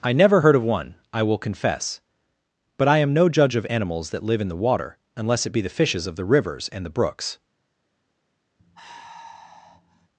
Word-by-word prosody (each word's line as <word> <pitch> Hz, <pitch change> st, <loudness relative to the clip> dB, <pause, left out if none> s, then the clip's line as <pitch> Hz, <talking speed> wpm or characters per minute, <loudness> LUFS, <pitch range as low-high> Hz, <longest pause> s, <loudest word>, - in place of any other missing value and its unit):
"I 125 Hz, -1 st, +1 dB
never 200 Hz, +6 st, +6 dB
heard 155 Hz, -3 st, +7 dB
of 130 Hz, -, +3 dB
one, 115 Hz, -3 st, -3 dB, 0.2 s
I 115 Hz, -1 st, -1 dB
will 110 Hz, 0 st, 0 dB
confess; 105 Hz, -3 st, -4 dB, 0.8 s
but 135 Hz, -, +1 dB
I 150 Hz, +2 st, +6 dB
am 145 Hz, -1 st, +2 dB
no 175 Hz, +4 st, +5 dB
judge 145 Hz, -6 st, +3 dB
of 115 Hz, -, -3 dB
animals 85 Hz, -9 st, -4 dB
that -, -, -7 dB
live 110 Hz, 0 st, -1 dB
in 100 Hz, -, -3 dB
the 85 Hz, -, -8 dB
water, 120 Hz, +8 st, -2 dB, 0.2 s
unless 120 Hz, +1 st, -1 dB
it -, -, -8 dB
be 115 Hz, -, -2 dB
the 90 Hz, -, -7 dB
fishes 160 Hz, -8 st, 0 dB
of 95 Hz, -4 st, -9 dB
the 95 Hz, -, -6 dB
rivers 145 Hz, +9 st, 0 dB
and -, -, -10 dB
the -, -, -10 dB
brooks." -, -, -4 dB
115 Hz, 185 wpm, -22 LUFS, 105-145 Hz, 0.8 s, heard